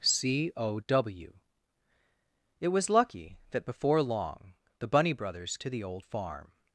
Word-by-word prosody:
C 140 Hz, +6 st, +4 dB
O 110 Hz, -2 st, -2 dB
W 105 Hz, -8 st, 0 dB, 1.3 s
It 175 Hz, -, 0 dB
was 195 Hz, +2 st, +2 dB
lucky 95 Hz, -, +3 dB
that -, -, -3 dB
before 140 Hz, +5 st, +3 dB
long 110 Hz, -6 st, -4 dB, 0.3 s
the 120 Hz, -, -6 dB
Bunny 150 Hz, +6 st, +5 dB
Brothers 90 Hz, -6 st, -6 dB
to 135 Hz, -, -6 dB
the 125 Hz, -3 st, -5 dB
Old 95 Hz, -1 st, -9 dB
Farm. -, -, -8 dB
120 Hz, 140 wpm, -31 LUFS, 95-150 Hz, 1.3 s, Bunny